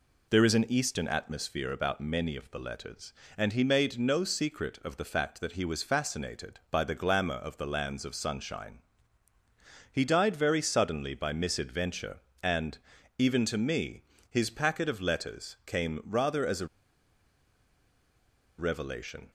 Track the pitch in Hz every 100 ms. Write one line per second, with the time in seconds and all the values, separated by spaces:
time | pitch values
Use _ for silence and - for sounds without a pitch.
0 | _ _ _ 110 113 113 110 123 131 -
1 | 82 76 - 78 - 73 64 67 71 -
2 | 73 82 82 69 - - 62 60 - -
3 | - - - - 107 117 131 139 143 120
4 | 123 151 190 - 151 - 71 - - 71
5 | 73 85 71 - 85 95 87 80 - 143
6 | 143 - 65 - - - _ 80 80 78
7 | 87 95 92 64 76 - 71 73 71 69
8 | 69 - - 69 - 50 52 - _ _
9 | _ _ _ _ _ _ - - - 135
10 | 135 165 208 156 151 160 151 117 104 78
11 | 69 67 76 76 87 - 67 71 90 -
12 | 50 - _ _ 92 82 78 - _ -
13 | _ - 127 127 107 107 127 156 71 55
14 | _ _ _ 120 110 - 151 156 156 107
15 | 90 80 65 55 - - - 90 85 78
16 | - 110 139 147 - 92 87 _ _ _
17 | _ _ _ _ _ _ _ _ _ _
18 | _ _ _ _ _ - 85 80 69 60
19 | - - -